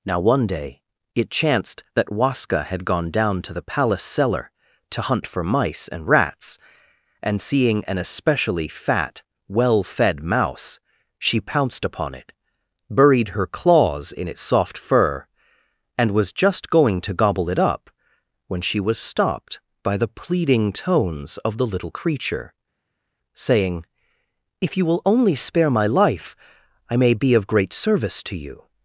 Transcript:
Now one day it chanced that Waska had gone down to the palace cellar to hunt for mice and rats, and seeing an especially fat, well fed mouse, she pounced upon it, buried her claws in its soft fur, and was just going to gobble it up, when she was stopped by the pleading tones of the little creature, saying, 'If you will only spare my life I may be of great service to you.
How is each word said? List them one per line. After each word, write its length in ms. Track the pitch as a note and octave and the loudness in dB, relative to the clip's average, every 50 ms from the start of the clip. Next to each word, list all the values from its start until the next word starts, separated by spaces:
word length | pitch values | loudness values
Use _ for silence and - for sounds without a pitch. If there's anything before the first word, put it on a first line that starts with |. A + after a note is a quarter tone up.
| _ | _
Now 140 | G2+ F2+ F2 | -2 -2 2
one 280 | F2+ A2 C3 C#3 A#2+ | 4 4 4 4 2
day 340 | F#2 F#2 D2+ C#2+ C2+ - _ _ _ _ _ _ _ _ | -2 -2 -4 -6 -10 -12 _ _ _ _ _ _ _ _
it 160 | A#2+ A2+ - | -4 -2 -2
chanced 540 | - - - D#3 C3+ G#2+ F2+ - - - _ _ _ | -2 -2 0 0 0 0 -2 -4 -10 -10 _ _ _
that 160 | A#2+ - - | -2 -2 -2
Waska 520 | G#2 G#2 B2 C3+ B2+ - - _ G2 D#2 D2 | 0 0 0 0 0 -4 -4 _ -2 -2 -2
had 220 | - F#2+ F2+ F#2 | -4 -6 -6 -2
gone 260 | - F#2+ E2+ E2+ E2+ | -2 -2 -2 -2 -2
down 300 | D#2+ G#2+ A2 G#2+ G2 F#2 - | -2 0 0 0 0 -2 -6
to 100 | - E2 | -6 -10
the 80 | - | -10
palace 420 | - - - D3 C3+ A#2 G2 - - | -10 -6 -2 -2 0 0 0 -2 -2
cellar 460 | - - - C#3+ B2 F#2+ C2+ - - _ _ _ _ _ _ _ _ | -4 0 0 0 0 0 -4 -6 -12 _ _ _ _ _ _ _ _
to 100 | - A#2+ | -6 -6
hunt 260 | A2 - C3 G2+ - | -2 -2 -2 -2 -4
for 160 | - - F#2 E2 | -6 -6 -4 -2
mice 460 | F2 A2+ C#3 A#2+ D#2+ - - - - | 0 0 0 0 -2 -2 -4 -6 -6
and 160 | - F2 D#2 | -6 -8 -2
rats, 500 | F#2+ C#3+ C#3 F2+ C#2+ - _ - - - - _ - _ _ _ _ _ _ _ _ _ _ | 2 2 2 2 0 -4 _ -10 -10 -10 -10 _ -20 _ _ _ _ _ _ _ _ _ _
and 200 | - G#2+ G#2 G2+ | -4 -2 -2 0
seeing 420 | - - C#3+ C#3 B2+ A#2 G#2+ G#2+ - | 0 0 2 2 2 2 2 0 -2
an 140 | - F#2+ | -4 -6
especially 720 | F#2 - - - - _ D#3+ D3 - - - F#2 E2+ D#2+ | -4 -4 -4 -4 -2 _ 0 0 0 -2 -2 -2 -4 -4
fat, 540 | D2+ - - - - B2+ F#2+ D2+ - _ - _ _ _ _ _ | -6 -10 -6 -2 0 0 0 -2 -4 _ -18 _ _ _ _ _
well 360 | - G2 A2 B2 B2 A2+ G#2 F#2 | -4 0 0 2 4 4 2 2
fed 400 | - - - A#2+ G2+ D#2+ C#2+ D2+ | 0 0 0 0 0 0 -2 -4
mouse, 560 | E2 G#2+ B2+ G#2+ C#2+ B1+ - - - - - _ _ _ _ _ _ _ _ | -2 0 0 0 -2 -4 -6 -8 -8 -8 -10 _ _ _ _ _ _ _ _
she 220 | - - - A2 | -2 0 0 0
pounced 440 | - - - D3 C#3 B2 - - - | -4 -2 -2 -2 0 0 -2 -4 -4
upon 300 | F#2+ - - D#2+ C#2 C2 | -6 -6 -6 -8 -8 -8
it, 160 | B1+ - - _ _ _ _ _ _ _ _ _ _ _ _ | -14 -20 -20 _ _ _ _ _ _ _ _ _ _ _ _
buried 400 | G#2 A#2 C#3 C#3+ C3+ B2 A2 - | 2 4 6 6 6 4 0 -2
her 180 | - A2 F#2+ | -2 -4 -4
claws 680 | - - - - F3 F3 D#3+ A#2 F2 C#2+ D2 D2 - - | -4 -6 0 4 6 6 6 6 4 0 -2 -4 -6 -4
in 140 | - F2+ | -4 -8
its 140 | E2+ - - | -6 -6 -6
soft 360 | - - B2+ G#2+ F2+ - - | -2 2 2 2 2 0 -6
fur, 480 | - - - C3+ B2 F#2+ D2+ C#2 C2+ - _ _ _ _ _ _ _ _ _ _ _ _ _ _ | -16 -4 0 2 2 4 2 0 -6 -10 _ _ _ _ _ _ _ _ _ _ _ _ _ _
and 140 | - A#2+ G#2+ | -2 -2 2
was 200 | G2 G#2+ G2+ - | 2 0 0 0
just 380 | - - F3+ G3 F#3 - - - | -2 0 0 0 0 -2 -4 2
going 320 | - E3 D3 A2+ F#2+ F2+ | 4 4 4 4 2 0
to 120 | - - F#2 | -2 -4 0
gobble 360 | - A2 G#2 F#2 F#2+ E2+ E2 | 2 2 2 2 0 -2 -2
it 100 | F#2 - | 0 0
up, 300 | F#3 C3 D#2 - _ _ _ _ _ _ _ _ _ _ _ _ _ | 0 0 0 -4 _ _ _ _ _ _ _ _ _ _ _ _ _
when 140 | _ F#2 F2 | _ -6 -4
she 180 | - - - G#2+ | -4 -2 -2 -2
was 200 | F#2+ G#2 A#2 - | 0 0 0 0
stopped 600 | - - - - G3+ C3+ D2 A#1 _ _ - - _ _ _ _ _ | -2 -2 0 0 0 0 -2 -6 _ _ -16 -16 _ _ _ _ _
by 140 | G#2 G2+ | -2 0
the 100 | G2 A2+ | 0 -2
pleading 640 | A2 _ - - - F3+ F3+ E3+ C#3 C3 A2+ G#2+ G#2 | -4 _ -18 -6 -4 -2 -2 2 2 4 4 4 0
tones 680 | F#2+ - - F#3 F#3 D3+ G#2 F2 D#2+ D2 C#2+ - - - | -2 -4 -2 2 2 2 2 0 -4 -6 -6 -6 -8 -4
of 180 | _ A2+ G#2+ | _ -6 -2
the 100 | A2+ B2+ | -2 -4
little 240 | A2+ G2 F2+ - E2 | -2 -2 -6 -6 -8
creature, 640 | _ - - E3+ D#3 C3 - - - B1 A#1+ - _ _ _ _ _ _ _ _ _ _ _ _ _ _ _ _ _ | _ -6 -4 -4 -4 -4 -4 -6 -6 -6 -8 -12 _ _ _ _ _ _ _ _ _ _ _ _ _ _ _ _ _
saying, 500 | - - - B2+ G#2+ F#2+ F#2 F2 E2+ E2 _ _ _ _ _ _ _ _ _ _ _ _ _ _ _ | -2 0 2 4 4 2 0 -2 -6 -8 _ _ _ _ _ _ _ _ _ _ _ _ _ _ _
'If 160 | F#3+ E3+ - | -4 -2 0
you 80 | F#3+ F3+ | 0 2
will 160 | D#3+ E3+ - _ | 2 0 2 _
only 300 | G3 A3 B3+ B3+ G#3 D3+ | 2 2 4 4 2 2
spare 360 | B2 - - - F3 D#3+ D3+ | 2 -2 0 2 2 2 4
my 160 | B2+ G#2+ G#2 | 2 2 2
life 480 | G#2+ A#2+ F3+ G3+ D#3+ G2+ D#2+ - - - _ - - _ _ _ _ _ _ _ _ | 2 4 4 2 2 2 -2 -8 -14 -16 _ -20 -20 _ _ _ _ _ _ _ _
I 80 | A#2+ | 0
may 160 | B2 B2+ B2 A#2+ | 2 4 4 4
be 200 | G#2 C#3 C3 A#2+ | 2 2 4 4
of 120 | A2+ G2 | 4 2
great 240 | - A2 G#2+ G2 F2+ | 4 2 2 2 2
service 520 | - - - G#3+ G#3+ E3 A2+ F#2 - - - | 0 0 2 2 2 2 2 0 -2 -2 -2
to 120 | - G2+ | -4 -8
you. 300 | E2 D2 C#2 B1+ - _ _ _ _ | -8 -10 -10 -14 -16 _ _ _ _